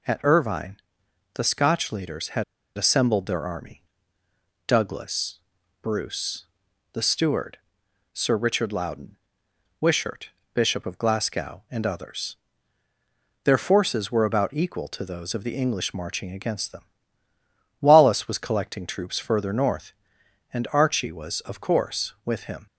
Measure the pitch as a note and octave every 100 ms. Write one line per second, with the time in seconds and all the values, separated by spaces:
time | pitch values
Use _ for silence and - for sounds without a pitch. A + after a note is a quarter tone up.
0 | - - C#3+ E3 A#2 E2 F2 G2 _ _
1 | _ _ _ - G2 - D3 E3+ - G#2
2 | F2+ D2+ - - G#2+ _ _ G#2 - C#3
3 | B2 G#2+ F#2+ F2 D2+ E2 - - _ _
4 | _ _ _ _ _ _ - A#2 G2 G2
5 | - - - - _ _ _ _ A2+ G#2
6 | C2+ - - - _ _ _ _ _ A2+
7 | - - D#3+ A2 - - _ _ _ _
8 | _ - - A2 A#2 - G#2+ G2 F2 C#2+
9 | C#2+ _ _ _ _ _ _ _ D#3+ D#3
10 | - - - _ _ - A2+ G2+ G2+ F2+
11 | A2+ A2 - G2 C#2 D#2 _ A#2+ G#2+ F2+
12 | - - - - _ _ _ _ _ _
13 | _ _ _ _ - C3+ - G3+ F#3+ A#2
14 | G2+ A#2 G#2+ G#2+ G2+ D3 F3 - D2 -
15 | F#2 F2 E2+ G#2+ A2+ - B2+ G2+ - F#2
16 | F2 - F#2 F#2+ A#2 G#2+ - - _ _
17 | _ _ _ _ _ _ _ _ C#3+ D#3
18 | C#3 G#2 - A2 - A2 F#2 - F2 -
19 | F2+ - - G#2+ G2 A2 C3+ D#2+ - _
20 | _ _ _ _ _ B2 A#2+ C#3+ D3+ -
21 | E2+ E2 D#2 - - - - E3 - -
22 | - _ - A2 - E2 -